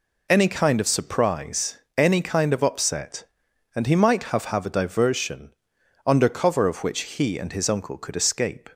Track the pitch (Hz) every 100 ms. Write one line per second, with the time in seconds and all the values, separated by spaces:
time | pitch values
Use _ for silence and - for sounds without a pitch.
0 | _ _ _ 190 190 - 156 117 101 -
1 | - - 113 80 73 82 - - _ -
2 | 156 185 - 165 151 135 143 - - 76
3 | 69 - - _ _ _ _ 120 117 170
4 | 214 226 - 113 - 107 95 98 92 113
5 | 123 127 - 65 73 _ _ _ _ _
6 | - 139 123 - 180 160 95 82 90 -
7 | - - 135 87 87 95 90 107 - 67
8 | - - - - 117 - -